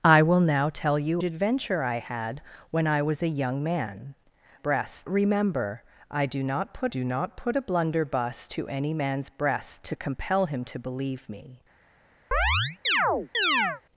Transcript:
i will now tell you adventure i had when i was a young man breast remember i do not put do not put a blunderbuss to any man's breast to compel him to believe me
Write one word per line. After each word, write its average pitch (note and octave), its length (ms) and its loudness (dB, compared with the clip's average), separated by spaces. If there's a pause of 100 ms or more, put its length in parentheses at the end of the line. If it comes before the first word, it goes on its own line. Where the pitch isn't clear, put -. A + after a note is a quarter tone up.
i D#3 200 10
will F3 160 6
now D3+ 300 4
tell D3+ 280 0
you D#3+ 260 0
adventure F3+ 600 0
i A#2+ 160 -2
had A#2 420 -6 (300)
when D#3+ 160 2
i D3 160 2
was D3+ 180 0
a E3+ 80 0
young C#3 340 0
man C3+ 520 -4 (400)
breast - 540 -2
remember G3 760 0 (280)
i C#3+ 160 0
do C3+ 160 -2
not C3+ 320 -2
put B3 180 -4
do C3+ 160 -2
not B2+ 340 -2
put A#3+ 200 -4
a C#4 60 0
blunderbuss D#3 880 0
to - 200 -6
any C#3+ 260 -2
man's C#3 360 -2
breast - 540 -4
to - 120 -4
compel F#3+ 500 -2
him C3+ 200 -4
to - 140 -8
believe C3 480 -6
me G#2+ 320 -14 (2500)